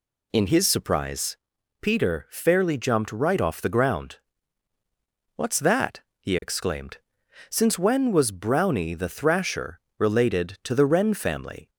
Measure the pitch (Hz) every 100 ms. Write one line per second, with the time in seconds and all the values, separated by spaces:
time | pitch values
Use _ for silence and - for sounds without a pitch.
0 | _ _ _ 113 98 165 196 104 - 82
1 | 69 69 - - _ _ _ _ - 220
2 | 110 82 - - 165 180 180 139 127 113
3 | 107 107 151 190 85 - 95 113 135 87
4 | 67 - _ _ _ _ _ _ _ _
5 | _ _ _ - 226 - 151 254 - -
6 | _ _ - 87 - - 95 73 67 -
7 | _ _ _ - - - 226 190 190 269
8 | 262 175 123 92 107 139 196 120 82 85
9 | 90 - 147 175 180 - 67 - _ _
10 | 107 110 123 90 87 - - 123 139 170
11 | 214 208 92 71 65 50 -